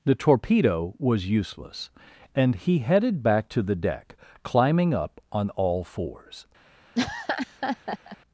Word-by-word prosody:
The 135 -3 +4
torpedo 130 - +3
was 115 -8 0
useless, 105 -2 -4 0.4
and 130 -2 +3
he 180 -2 +1
headed 195 - +2
back 110 -2 +2
to 120 - 0
the 105 0 -1
deck, 85 - -5 0.3
climbing 160 +7 +3
up - - -5
on 105 -1 -2
all 90 -1 -1
fours. 85 - -11
120 Hz, 115 wpm, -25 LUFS, 100-160 Hz, 0.4 s, The